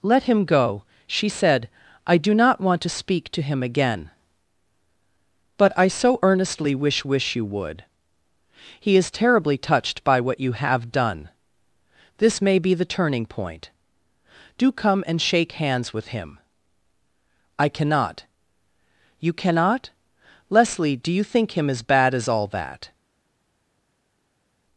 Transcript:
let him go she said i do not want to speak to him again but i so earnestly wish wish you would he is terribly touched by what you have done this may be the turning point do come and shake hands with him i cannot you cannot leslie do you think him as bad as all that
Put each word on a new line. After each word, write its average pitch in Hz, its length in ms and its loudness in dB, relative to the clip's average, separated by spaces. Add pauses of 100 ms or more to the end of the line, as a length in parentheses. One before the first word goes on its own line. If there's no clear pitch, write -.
let 233 200 2
him 214 220 2
go 120 380 0 (220)
she - 240 -4
said 135 400 0 (380)
i 175 100 4
do 180 160 2
not 233 260 4
want 180 220 0
to - 160 -6
speak - 340 -4
to 175 100 -6
him 139 200 -4
again 123 480 -2 (1500)
but 196 200 4
i 185 120 4
so 247 340 2
earnestly 185 500 0
wish 139 320 -2
wish 135 300 -2
you 117 100 -2
would 92 400 -8 (920)
he 202 160 2
is 185 160 2
terribly 190 480 2
touched - 440 -2
by 131 160 4
what 123 220 -4
you 127 140 -2
have 123 380 -4
done 101 380 -2 (840)
this 220 240 2
may 196 180 2
be 185 160 2
the 175 120 -2
turning 139 400 -2
point 85 440 -10 (880)
do 254 160 2
come 196 340 0
and 165 140 -2
shake 170 320 0
hands 131 400 -2
with 107 160 -8
him 82 300 -10 (1200)
i 147 100 2
cannot 147 560 -2 (960)
you 165 140 -4
cannot 180 560 0 (580)
leslie 180 480 2
do 143 160 -6
you 196 120 0
think 220 340 -2
him 151 100 0
as 123 140 -4
bad 131 320 4
as 120 140 -2
all 110 200 0
that 78 420 -10 (1900)